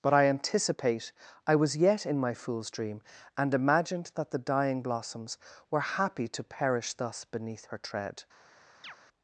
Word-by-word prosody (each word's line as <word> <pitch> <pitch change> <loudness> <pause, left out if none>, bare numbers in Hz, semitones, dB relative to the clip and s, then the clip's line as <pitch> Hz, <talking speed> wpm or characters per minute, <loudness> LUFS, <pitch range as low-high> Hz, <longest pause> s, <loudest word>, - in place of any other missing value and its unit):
But 140 - +3
I 140 0 +9
anticipate, 140 - +1 0.3
I 155 - +6
was 150 -1 +4
yet 200 +5 +5
in 145 - +1
my 125 -3 +1
fool's 115 -1 -6
dream, 105 -2 -6 0.4
and 140 0 +1
imagined 165 +6 +3
that 155 -2 -4
the 145 - -1
dying 135 0 +1
blossoms 115 +1 -5 0.3
were 150 -2 0
happy 190 -11 0
to - - -6
perish 130 -5 -1
thus 120 -4 -5
beneath 115 -1 -9
her - - -10
tread! - - -7
135 Hz, 155 wpm, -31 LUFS, 120-150 Hz, 0.4 s, I